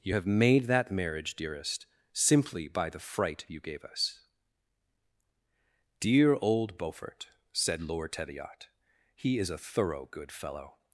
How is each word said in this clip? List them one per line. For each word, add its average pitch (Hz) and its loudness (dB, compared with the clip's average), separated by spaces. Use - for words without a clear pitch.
You 95 -2
have 92 0
made 120 6
that 127 2
marriage, 82 -4
dearest, 76 -8
simply 139 2
by 82 -2
the 80 -12
fright - -4
you 78 -10
gave 76 -10
us."" - -8
Dear 143 6
old 110 0
Beaufort!" - -8
said 85 -2
Lord 80 -4
Teviot;" 73 -10
he 127 -2
is 92 -2
a 78 -6
thorough 78 -2
good 73 -14
fellow. 71 -12